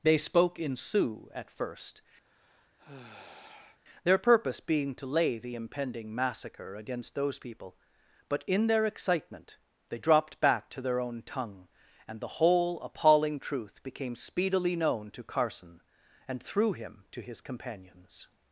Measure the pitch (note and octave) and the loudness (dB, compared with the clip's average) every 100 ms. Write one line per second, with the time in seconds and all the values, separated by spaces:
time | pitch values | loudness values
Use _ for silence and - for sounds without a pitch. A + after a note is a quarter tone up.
0 | D#3 D#3 - F3 F3 F3 D#3 B2+ - G#3 | 4 4 4 4 4 0 -4 -2 0 2
1 | C#3 G#2+ G2 B2+ A2+ - A2 E2+ - - | 0 -2 -10 -10 -10 -6 -6 -6 -10 -10
2 | _ - _ _ _ _ _ _ - C#3 | _ -20 _ _ _ _ _ _ -18 -18
3 | A#2 G#2+ - - - - - _ - - | -16 -18 -18 -20 -20 -20 -20 _ -20 -4
4 | F3 F#3+ - - C3+ A#2+ - D#3 C#3 B2+ | 2 4 6 6 4 -4 0 0 0 -4
5 | C3 D3+ D#3+ A#2 A#2+ A#2 A2+ C#3+ C3+ A#2+ | -2 2 2 0 -6 -8 -8 -6 -6 -6
6 | A2 A2+ B2+ A#2 A#2+ - F#2+ G2+ G#2+ B2 | -8 -2 -2 -2 -8 -10 -12 -10 -8 -4
7 | A#2 - C#3+ B2+ B2 A2 F#2+ _ _ _ | -4 -2 -4 -4 -10 -12 -14 _ _ _
8 | _ _ _ C#3+ - F#3+ A3 A3 A3 - | _ _ _ -4 0 2 4 2 2 0
9 | - F3 - F2 - - _ _ _ A#2 | 2 0 -2 -18 -18 -20 _ _ _ -4
10 | D3 D#3 - - C#3+ A#2 - - B2+ B2 | 6 6 4 2 4 4 -2 -6 -2 0
11 | B2 A#2 - C#3 A2+ F#2+ F2+ _ _ _ | -2 -6 -6 -6 -6 -8 -20 _ _ _
12 | - A2+ A2+ - E3 F3+ F3 E3+ B2 - | -14 -10 -8 2 4 4 2 -4 -10 4
13 | D#3 D3+ D3+ D3 - C#3 G#2+ - C3+ - | 6 6 4 -2 -4 -6 -6 -12 -14 -8
14 | B2+ A#2+ - - F#3+ F#3 F3+ E3+ D#3+ A#2 | -6 -4 -2 0 2 2 0 2 0 0
15 | G#2 - - C#3 A#2 - E2+ E2+ _ _ | -4 -12 -4 0 0 -2 -8 -20 _ _
16 | _ _ - B2+ - G3 A3+ B2 F#2+ F2+ | _ _ -8 -8 -2 0 0 -2 -10 -14
17 | - - G#2+ A2+ - B2 B2+ G2+ F#2+ - | -14 -12 -8 -8 -8 -10 -8 -10 -14 -20
18 | F2+ - - _ _ | -10 -8 -8 _ _